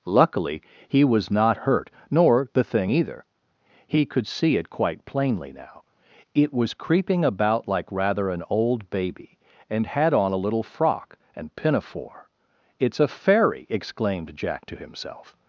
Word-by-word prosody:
Luckily, 75 - +3 0.3
he 140 +1 +5
was 115 -7 +3
not 110 +2 +3
hurt, 135 - 0 0.2
nor 140 -5 +5
the 130 - +4
thing 95 -5 -1
either; - - -1 0.6
he 150 -1 +2
could 130 -5 -2
see - - +1
it - - -3
quite - - -3
plainly 120 - -2
now: 65 0 -19 0.5
it 145 -1 +3
was 120 -2 0
creeping 175 -1 +1
about 105 +3 +1
like 95 +1 -3
rather 95 0 -1
an 85 -2 -4
old 110 -2 0
baby, 90 -2 -6 0.3
and 110 0 -1
had 150 +2 +2
on 95 -1 +3
a 95 0 -2
little 110 +2 -1
frock - - -2 0.2
and - - -12
pinafore. - - -3 0.5
"It's 125 +3 0
a 150 - +5
fairy!" 205 +3 +3
exclaimed 95 -9 -4
Jack - - -5
to - - -12
himself. - - -13
110 Hz, 155 wpm, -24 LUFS, 95-140 Hz, 0.6 s, he